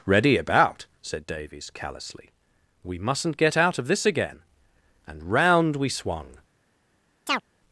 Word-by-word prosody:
"Ready - - +5
about!" - - +2 0.2
said 75 - -9
Davies, 75 -2 -11
callously. - - -13 0.5
"We 90 0 -9
mustn't 140 - -3
get 155 0 +3
out 175 0 +4
of 135 - -5
this 200 +4 +1
again." 215 -2 -1 0.7
And 80 +5 -13
round 165 -1 +5
we 140 -1 -1
swung. - - -7
140 Hz, 125 wpm, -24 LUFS, -, 0.7 s, Ready